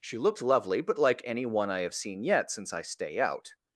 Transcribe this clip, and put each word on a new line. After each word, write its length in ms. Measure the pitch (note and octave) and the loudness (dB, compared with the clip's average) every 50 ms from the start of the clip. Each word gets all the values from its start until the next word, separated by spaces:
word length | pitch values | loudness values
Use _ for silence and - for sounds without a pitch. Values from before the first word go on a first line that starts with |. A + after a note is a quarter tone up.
She 160 | - - B2+ | -10 -8 -6
looked 240 | A2+ C#3 G#3 G#3+ - | 0 0 0 0 2
lovely, 400 | B2 B2+ C3+ B2 G2+ F#2 F#2 A#2 | 2 4 4 4 4 2 0 0
but 160 | E3 G3+ - | 2 0 2
like 240 | D3 D3 C3 B2 - - | 4 4 4 4 2 -2
any 220 | B2 A#2 A#2+ B2+ | -6 -4 -4 -2
one 240 | A#2+ A2 G#2 G#2 G2+ | 0 0 0 2 2
I 120 | F#2+ F#2 | 0 0
have 120 | F2+ F2 - | -2 -2 -4
seen 300 | - - G#2+ F#2+ F#2+ A2+ | -6 -8 -6 -6 -4 0
yet 280 | F3 G#3 A#2+ - - | 2 2 2 2 -2
since 220 | - A2+ G2 - F2+ | -8 -10 -8 -8 -8
I 80 | E2+ | -8
stay 380 | E2 - - _ F2+ D2+ D#2 G#2 | -8 -10 -6 _ -6 -4 0 0
out. 340 | C3 E2+ C#2 - _ - - _ _ _ _ | 0 0 0 -6 _ -16 -20 _ _ _ _